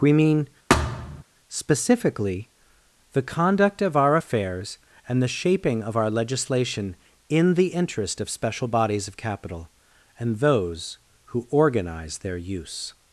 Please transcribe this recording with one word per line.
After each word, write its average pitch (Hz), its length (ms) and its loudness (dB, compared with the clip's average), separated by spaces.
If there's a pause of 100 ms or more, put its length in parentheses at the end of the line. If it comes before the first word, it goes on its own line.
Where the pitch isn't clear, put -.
We 143 100 6
mean, 151 380 4 (1000)
specifically, 127 1000 0 (640)
the 135 80 2
conduct 196 600 2
of 175 140 0
our 143 220 4
affairs 98 640 -2 (280)
and 127 140 0
the 127 60 2
shaping 160 560 0
of 110 120 -6
our 110 140 2
legislation 117 880 -2 (340)
in 170 240 4
the 180 140 4
interest 170 520 -4
of 104 100 -4
special 117 380 -4
bodies 107 400 0
of 95 80 -14
capital 90 540 -8 (480)
and 113 220 -4
those 98 580 0 (280)
who 120 260 -4
organize 90 680 0
their 92 200 -6
use. 90 580 -10 (160)